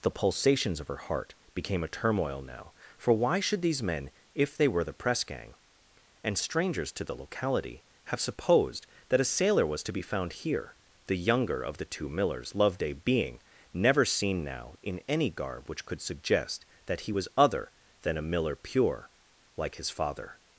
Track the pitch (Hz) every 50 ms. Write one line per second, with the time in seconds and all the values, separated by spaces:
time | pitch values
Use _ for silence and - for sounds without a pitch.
0 | - 101 - - - 98 90 - - 135 143 127 - 104 85 76 73 - 69 71
1 | - - 82 69 - - - _ - - _ 92 82 - 98 87 82 78 - -
2 | - 113 110 98 82 71 69 69 67 65 62 - - - _ - - - - -
3 | - 123 117 107 117 127 160 196 190 - 214 185 170 170 156 131 117 90 82 73
4 | 69 67 _ - _ _ _ - 139 - - - 151 135 92 87 82 78 78 _
5 | - 123 120 - - - 76 62 55 55 - _ _ _ _ _ _ _ _ -
6 | _ _ _ - - 110 101 - - - - 160 180 190 139 95 73 - - -
7 | 87 - 65 62 67 - - - 127 135 131 101 - 62 58 - - - - _
8 | _ - - - - - - - - - 175 143 87 64 - - - - - -
9 | - _ 131 127 135 - - - 180 202 208 160 92 76 76 76 - - 90 92
10 | 90 - - 98 92 85 - - - 160 135 78 - - - - _ _ _ -
11 | _ - 95 90 87 104 117 131 123 - 73 65 62 64 78 - 80 - - -
12 | 78 69 73 90 101 87 69 62 62 - - 101 104 104 90 - 85 76 69 71
13 | - 123 131 120 82 64 60 - - - - - - - - 87 98 123 139 143
14 | 123 - - - 104 98 95 90 76 69 65 62 58 58 - _ - 101 90 90
15 | - - 147 165 156 101 76 - 71 65 62 62 - - 78 - - - 90 76
16 | - - 87 71 - - 107 82 65 - - - - _ - - - - 92 -
17 | - - 104 98 90 - _ 131 143 131 95 65 52 - _ _ _ _ _ _
18 | - 85 80 78 78 82 85 85 80 78 71 - - - - 127 123 85 67 52
19 | - - _ _ _ _ _ _ _ _ _ - 78 73 - - - - - -
20 | 80 73 73 - 57 - - - _ _ _